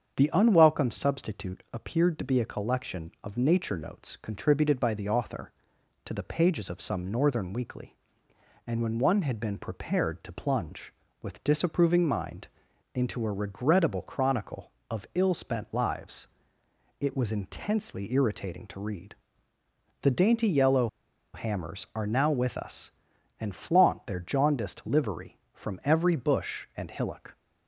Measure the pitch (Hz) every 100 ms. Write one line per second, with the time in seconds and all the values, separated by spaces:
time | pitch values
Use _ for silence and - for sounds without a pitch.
0 | _ - 147 165 233 180 160 156 127 -
1 | 143 143 - - 92 - - - - 165
2 | 175 156 131 127 110 110 104 127 - 87
3 | 82 _ - 104 135 180 - 90 78 85
4 | - - - 107 - 147 151 131 120 104
5 | 101 117 - - - _ _ _ _ _
6 | - - - - 170 156 98 82 - 95
7 | 92 113 147 123 90 107 123 - - _
8 | _ _ _ _ _ _ - 117 113 113
9 | 135 208 147 110 107 101 - - - 190
10 | 87 80 - - - 127 82 - - _
11 | _ _ 101 - - 151 165 - 170 175
12 | 170 104 80 95 - _ _ _ _ -
13 | 123 123 110 101 101 - 127 180 165 98
14 | - - 135 123 - - - _ _ 110
15 | - 175 190 175 - 117 104 117 110 82
16 | - - - _ _ _ _ _ _ _
17 | 139 135 113 107 95 - - 214 - 104
18 | 101 127 123 - 95 85 95 98 104 104
19 | 101 - _ _ _ _ _ _ _ _
20 | 139 127 202 233 220 143 135 135 117 _
21 | _ _ _ - 113 101 80 - - 110
22 | 104 120 151 131 123 - - - - _
23 | _ _ _ _ 214 - - 170 160 -
24 | - 92 87 139 151 139 101 - - 143
25 | 120 87 92 _ _ - - 95 139 160
26 | 175 160 147 117 - - - - 92 -
27 | 110 82 - _ _ _